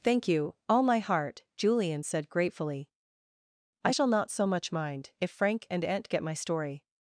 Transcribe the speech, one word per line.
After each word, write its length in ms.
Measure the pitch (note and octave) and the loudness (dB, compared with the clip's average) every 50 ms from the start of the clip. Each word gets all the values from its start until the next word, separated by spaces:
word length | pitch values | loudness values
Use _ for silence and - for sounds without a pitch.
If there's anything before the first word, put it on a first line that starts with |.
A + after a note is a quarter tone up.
| - | 4
"Thank 240 | A#3+ B3 A#3+ - | 2 2 2 2
you, 280 | - E3+ D#3 D3 E3 - _ _ | 2 0 0 0 -4 -8 _ _
all 160 | - A3 B3 C4 | 2 2 4 4
my 160 | B3+ A#3+ A3+ | 4 2 2
heart," 440 | G3+ - F#3+ D#3+ D3 C3 - - _ _ _ | 2 0 -2 0 -2 -4 -8 -14 _ _ _
Julian 460 | - - G#3 A#3 A#3 G3+ E3 D#3 D3 | 0 2 2 4 4 2 0 -2 -4
said 280 | D3+ - - D#3+ D3 _ | -4 -4 -4 -4 -4 _
gratefully. 600 | - F3 F3 F3 - - D#3+ D3+ C#3+ C#3 C#3+ _ _ _ _ _ _ _ _ _ _ _ _ _ _ _ _ _ _ _ - | -2 0 0 0 -2 -4 -6 -4 -4 -6 -10 _ _ _ _ _ _ _ _ _ _ _ _ _ _ _ _ _ _ _ 0
"I 80 | - | 0
shall 180 | C4 - C#4+ | 2 4 2
not 240 | B3+ A3 G#3+ - - | 4 4 2 0 -2
so 140 | - - G3+ | 0 0 0
much 260 | G3 F#3 F3 - - | 2 2 -2 -2 -4
mind, 400 | E3 D#3+ D#3 D3 C#3+ C3+ C3+ - _ _ | -4 -4 -4 -4 -6 -8 -12 -14 _ _
if 120 | F3+ F3 | -6 -6
Frank 360 | - - G3+ G3+ A3 A3+ - _ | -2 -2 0 0 0 -2 -6 _
and 140 | F#3 F3 E3+ | -4 -4 -2
Aunt 260 | - F#3 G3+ A3 - | -2 -2 -4 -2 -4
get 140 | - D#3+ - | -4 -2 -2
my 100 | D#3 D#3 | -4 -6
story. 520 | - - - E3+ D#3+ D3+ C#3+ C#3 C#3+ _ _ _ _ | -6 -4 -4 -2 -2 -2 -6 -8 -10 _ _ _ _